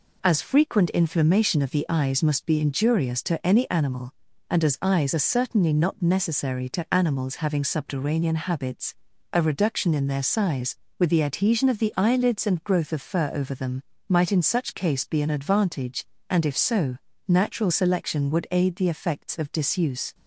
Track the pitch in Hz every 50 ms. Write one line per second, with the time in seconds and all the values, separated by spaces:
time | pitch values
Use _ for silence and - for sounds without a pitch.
0 | _ _ _ _ - 185 160 - - - - 285 311 _ - 214 175 170 - 175
1 | 170 160 - 170 156 156 185 208 214 - - 147 139 131 - 147 - - 165 160
2 | 143 135 135 - 165 151 147 - _ - 156 151 151 147 135 - 214 240 240 190
3 | 135 123 123 - - - 165 - - 180 196 233 254 - - 170 147 135 127 123
4 | 123 131 _ _ - - - - _ _ 180 170 160 147 135 - - 190 196 170
5 | 143 135 - 151 - - - 247 254 - - 214 180 160 151 151 165 190 - -
6 | 175 170 185 190 - - 147 - - 131 131 127 127 127 - - 160 _ - 185
7 | 180 160 139 135 131 131 - - 156 151 147 147 139 - - 156 143 - - 135
8 | 135 147 156 160 165 165 160 156 - 185 175 143 131 127 - _ - - - -
9 | - - - - - _ - 175 156 160 143 - 202 220 _ - - 175 156 143
10 | 139 139 139 139 139 - - - 202 180 143 131 123 - - - - - - _
11 | 185 151 175 160 151 143 - - 196 214 233 220 269 262 240 208 220 214 - -
12 | 196 226 254 254 247 247 226 - - 214 185 165 _ - 190 175 156 - 160 143
13 | - - - 180 156 139 - 143 139 131 139 135 131 127 127 131 - - - -
14 | _ _ 180 175 180 - 202 180 165 - - 240 - - - - 185 170 139 127
15 | - _ - 151 147 151 151 143 139 185 196 208 208 180 - - 127 123 - -
16 | - - - - _ _ 180 175 160 151 135 - - - 240 208 156 131 127 -
17 | _ - - - _ - 175 175 202 247 - - 226 180 - - 185 180 180 175
18 | - - - 151 143 139 151 170 170 - 180 180 180 185 175 - 190 175 156 -
19 | - - 147 - _ - - - 151 - - 165 143 - - 185 170 143 127 123
20 | - - _ _ _